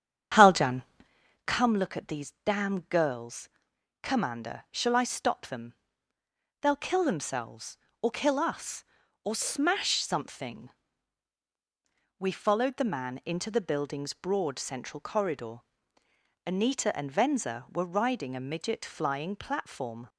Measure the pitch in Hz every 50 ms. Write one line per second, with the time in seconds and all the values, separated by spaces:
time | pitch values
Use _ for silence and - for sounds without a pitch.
0 | _ _ _ _ _ _ - 214 208 196 180 - 151 127 127 131 - _ _ _
1 | - _ _ _ _ _ _ _ _ - - - 247 233 220 196 190 - - -
2 | 208 - 156 147 143 - _ _ _ 214 202 202 202 196 196 185 160 _ - 170
3 | 160 143 127 117 117 120 - - - - _ _ _ _ _ _ _ _ _ _
4 | - - 269 240 175 123 117 120 110 120 - 123 - _ - - - 240 240 247
5 | 247 - - - - 247 - _ - - - 117 117 120 - _ _ _ _ _
6 | _ _ _ _ _ _ _ _ _ _ _ _ - 285 285 - - - 370 370
7 | 359 294 196 147 - - - 123 117 117 117 110 - - - _ _ _ _ _
8 | - 233 - - 233 294 277 277 320 285 - - - - - - - _ _ _
9 | _ _ _ _ _ 202 220 - - - - - 285 339 381 381 - - - -
10 | - - - 151 139 - - - 139 120 117 - - 120 _ _ _ _ _ _
11 | _ _ _ _ _ _ _ _ _ _ _ _ _ _ _ _ _ _ _ _
12 | _ _ _ _ 185 190 180 - - 214 208 220 247 269 262 - 262 220 151 131
13 | 127 127 127 - _ - 170 175 - 220 208 240 175 - 151 143 143 135 151 143
14 | 143 139 - _ - 180 196 202 180 147 127 - - - 139 123 - - - 147
15 | _ - - 220 202 185 147 - 120 113 113 123 _ _ _ _ _ _ _ _
16 | _ _ _ _ _ _ _ _ _ 175 185 190 214 254 269 - - 220 - 143
17 | 143 139 135 180 233 294 302 240 - 127 117 120 127 - - 170 180 175 170 202
18 | 226 254 254 220 139 127 131 127 131 139 151 160 - - 220 - - - - -
19 | 160 143 139 139 151 180 202 - - - 277 302 - - - - 139 120 113 117
20 | 123 - _